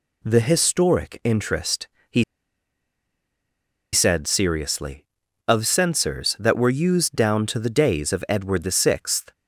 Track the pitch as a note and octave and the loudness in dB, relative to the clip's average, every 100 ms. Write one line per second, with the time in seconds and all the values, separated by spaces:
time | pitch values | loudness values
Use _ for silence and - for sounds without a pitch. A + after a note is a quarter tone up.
0 | _ _ A2+ A#2 A#2 E3 - - F3+ A#2+ | _ _ 2 2 4 2 2 2 2 2
1 | D2 - A#2+ A2 - D#2+ - - - _ | -2 -6 0 0 0 -6 -4 -6 -8 _
2 | _ B2 A2 _ _ _ _ _ _ _ | _ 0 0 _ _ _ _ _ _ _
3 | _ _ _ _ _ _ _ _ _ - | _ _ _ _ _ _ _ _ _ 0
4 | G#2 E2+ D2+ - F#2 D#2+ C#2+ - C#2+ C#2 | 2 0 -2 -2 0 -2 -4 -6 -8 -12
5 | _ _ _ _ - A2+ A2 - F3+ D#3+ | _ _ _ _ 0 0 2 0 0 0
6 | - C2+ - - G#2+ G#2 B2 C3+ F3 F3+ | -4 -2 -6 0 0 2 2 2 0 0
7 | D#3+ - A2 G#2+ G#2+ A#2+ A#2 A2+ D3+ D#2 | 0 0 0 2 -2 -4 -2 2 2 0
8 | D2 F#2 - G#2 F#2+ F#2 F2+ - - D2 | -2 -4 -2 -4 0 -2 -2 0 0 0
9 | - - - _ | -4 -6 -6 _